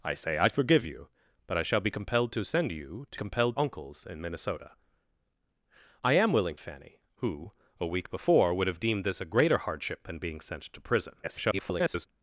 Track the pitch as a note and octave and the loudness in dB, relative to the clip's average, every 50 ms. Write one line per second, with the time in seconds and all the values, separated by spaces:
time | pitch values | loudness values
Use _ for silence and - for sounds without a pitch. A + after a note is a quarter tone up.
0 | - D#2 D2 - - E2 D#2 D2+ F#2+ A2 - - C3 A#2+ E3 C#3 F2 D#2+ B1+ B1+ | -2 -2 -4 -2 -2 -2 2 4 2 4 4 2 4 6 6 4 4 0 -10 -10
1 | - - _ _ _ _ _ _ _ - F#2 E2+ E2 - A#2 G#2+ F#2+ G#2+ - G#2+ | -14 -18 _ _ _ _ _ _ _ -2 0 0 0 2 0 0 0 0 -4 -4
2 | G2+ - A#2+ A#2+ A#2+ A2+ - A#2 G2+ - - E3+ E3+ A#2 E2+ D#2 C#2 C#2 E2+ A#2 | -4 0 0 0 0 0 -2 -4 -2 0 0 0 0 0 -4 -6 -8 -10 -10 -12
3 | C#3+ _ - - G#2 G2+ - A#2+ A#2+ A#2+ A#2+ C#3 D3+ C#3 - - C#2+ C#2 D2+ - | -12 _ -10 -8 -8 -4 0 2 2 2 2 0 0 0 -2 -8 -12 -12 -14 -14
4 | - - E2+ D#2+ E2 E2+ E2+ E2 - G#2 E2+ - C2 C2+ - _ _ _ _ _ | -12 -12 -10 -6 -6 -6 -6 -4 -4 -4 -4 -6 -8 -16 -20 _ _ _ _ _
5 | _ _ _ _ _ _ _ _ _ _ _ _ _ _ _ - - - _ _ | _ _ _ _ _ _ _ _ _ _ _ _ _ _ _ -20 -20 -20 _ _
6 | - B2 C#3 F3+ A3 A3 D#3+ A2 F#2 E2+ D2+ - - E2+ D2+ C#2 - - - _ | 2 4 6 6 6 6 4 4 2 2 -4 -6 -12 -12 -14 -14 -16 -20 -20 _
7 | _ _ _ _ - A2 D#2+ D2 D#2+ G#2 _ _ _ _ _ _ F2 E2+ E2+ F#2 | _ _ _ _ -4 -4 -4 -4 -10 -14 _ _ _ _ _ _ -4 -2 -2 -2
8 | - - - F#2 - - F3 C3+ G2 F2 F2+ F#2 F#2 F#2 E2+ - - A2+ A2 G2+ | -2 -4 -8 -2 4 6 6 8 6 6 4 2 2 0 0 0 0 0 0 2
9 | F#2 G2+ F#2 - F#2 D#2+ F#2 A#2 D3+ E3+ C#3+ - - - D#2+ D#2+ - - E2 _ | 0 -2 -2 -2 -6 0 2 2 4 4 2 2 0 -4 -6 -4 -6 -8 -8 _
10 | _ - E2+ D#2 E2+ E2+ D#2 D#2 - - E2 D2 - - - - - - B2 G#2+ | _ -10 -8 -6 -6 -6 -6 -8 -8 -10 -10 -10 -10 -14 -16 -16 -2 0 0 0
11 | - - - _ - E2 - - - A2 G2+ G2 - - F2+ F2 F3 E3 - F2+ | 0 -2 -14 _ -10 -10 -8 -2 -2 0 0 0 -2 -2 0 0 0 0 0 -4
12 | - _ _ _ | -6 _ _ _